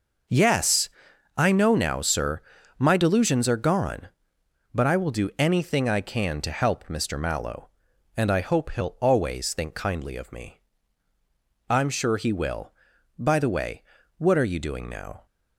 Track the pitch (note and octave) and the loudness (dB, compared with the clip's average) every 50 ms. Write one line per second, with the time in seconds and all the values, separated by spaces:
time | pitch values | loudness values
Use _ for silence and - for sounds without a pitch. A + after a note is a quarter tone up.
0 | _ _ _ _ _ _ B2+ C3 G3+ A#3 G#3 G2 E2+ - - - - - _ - | _ _ _ _ _ _ 2 4 4 4 2 2 0 0 0 0 -2 -4 _ -20
1 | - - _ _ _ _ _ - D3+ F#3 F#3+ F#3+ G#3 A3+ A#3 E3 F#2 D2+ C2 C2+ | -20 -20 _ _ _ _ _ 2 2 4 4 4 4 4 4 4 2 0 -2 -2
2 | D2+ - - E2+ D2 C#2+ D2+ - _ - - - - _ _ _ B2 D3+ F3+ F#3 | -2 -2 0 0 0 -2 -2 -6 _ -20 -20 -20 -20 _ _ _ 2 4 4 4
3 | F3 D#3+ F#3 A#3 A#3 - C#3 B2 A#2+ B2+ A#2+ A2 - D3+ F3+ G3 A#2 C#2+ A1+ - | 4 4 4 4 2 2 2 0 2 0 0 2 2 0 2 2 -2 -4 -6 -10
4 | - - _ _ _ _ _ _ _ _ _ _ _ _ - A#2 B2 C#3 E3 F#3+ | -14 -18 _ _ _ _ _ _ _ _ _ _ _ _ -2 0 2 2 2 2
5 | F#3+ D#3+ A#2 G#2+ G2+ F#2+ - - C#3+ E3 F3+ F3+ E3 - - C#3+ C3 A#2+ G#2 G#2 | 0 0 0 0 -2 -2 0 0 2 2 2 2 0 0 -2 0 2 2 0 0
6 | - - - A#2+ G#2 F2 D2+ D2 - D#2+ D2+ - B2+ A#2 G#2 - - - E2 D2+ | -2 -2 -4 -2 -2 -2 -2 -4 -6 -8 -4 0 0 0 0 -2 -6 -8 -6 -6
7 | - - D2+ C#2+ D#2 E2+ D#2+ C#2 A#1 A#1 A#1 - - _ _ _ _ _ _ _ | -4 -4 -4 -4 -2 -2 -2 -4 -4 -8 -10 -12 -16 _ _ _ _ _ _ _
8 | _ _ _ - A2 G2+ F#2+ F#2+ F2+ - E3+ E3 D3+ - - C3 F#2 E2 - _ | _ _ _ -2 0 2 2 0 0 0 0 0 0 -2 -6 -4 -6 -6 -4 _
9 | A#2+ B2+ C3 A2 E2+ C2+ B1+ B1+ C2 - - - E2 D#2 - - - G2+ F2+ D#2+ | 2 4 4 4 2 -2 -4 -6 -6 -6 -4 -4 -6 -6 -8 -4 -4 -4 -4 -2
10 | C#2 C#2 C2 B1 B1 - - A#1+ A#1+ - - _ _ _ _ _ _ _ _ _ | -6 -8 -10 -10 -12 -12 -14 -16 -16 -16 -20 _ _ _ _ _ _ _ _ _
11 | _ _ _ _ _ _ _ _ _ _ _ _ _ _ A#2+ C3 C#3 C#3+ C3+ - | _ _ _ _ _ _ _ _ _ _ _ _ _ _ 0 0 0 0 -2 -2
12 | - A#2+ A2 G#2 - A#2 G#2+ E2+ D#2+ C2+ A#1+ A1 G#1+ - _ _ _ _ _ _ | 0 0 0 0 0 -2 0 0 -2 -4 -4 -6 -10 -16 _ _ _ _ _ _
13 | _ _ _ - A#2 D3 D#3 D#3 D3 B2 F#2 D2+ B1 A#1 A#1 - _ _ _ _ | _ _ _ -4 0 0 2 2 2 0 0 -2 -4 -4 -8 -12 _ _ _ _
14 | _ _ _ _ D#3 F#3 F#3 D#3 C3 G2+ F2 D#2+ D2+ D2+ C2+ B1 A#1+ A#1+ A#1 G1+ | _ _ _ _ 0 2 2 2 2 0 -2 -4 -4 -6 -6 -6 -10 -10 -12 -12
15 | G1+ G1+ - - _ _ _ _ _ _ _ | -12 -12 -14 -16 _ _ _ _ _ _ _